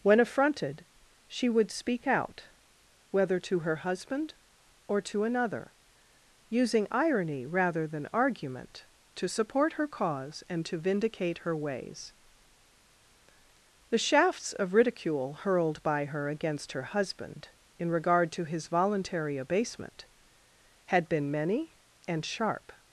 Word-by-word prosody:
When 210 +2 +9
affronted 270 +4 +2 0.4
she 255 - -1
would 225 -3 +4
speak 245 +1 -3
out, 255 - +1 0.7
whether 190 -1 +3
to 180 +1 -1
her 160 -1 -1
husband, 265 - -4 0.5
or 205 -2 +2
to 205 +1 -2
another, 240 +1 -1 0.8
using 230 -3 +3
irony 200 - +1
rather 170 0 +1
than 155 -2 -7
argument 210 - -1 0.3
to 185 - -1
support 270 - +1
her 305 -1 -1
cause 155 - -4
and 165 -2 -3
to 180 0 -4
vindicate 190 -1 0
her 170 -2 -2
ways. 145 -5 -7 1.8
The 230 - +4
shafts 300 - +4
of 195 -2 -2
ridicule 170 - +3
hurled 165 -3 +1
by 150 -2 +1
her 145 0 -4
against 150 -1 -4
her 135 -3 -5
husband 180 -4 -4 0.3
in 170 -1 -2
regard 175 0 +4
to 170 +5 -4
his 160 0 -5
voluntary 175 -4 0
abasement 175 - -3 0.8
had 180 -3 +3
been 150 -4 0
many 185 - -1 0.3
and 160 -3 -2
sharp. 220 -2 -3
180 Hz, 125 wpm, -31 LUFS, 155-225 Hz, 1.8 s, When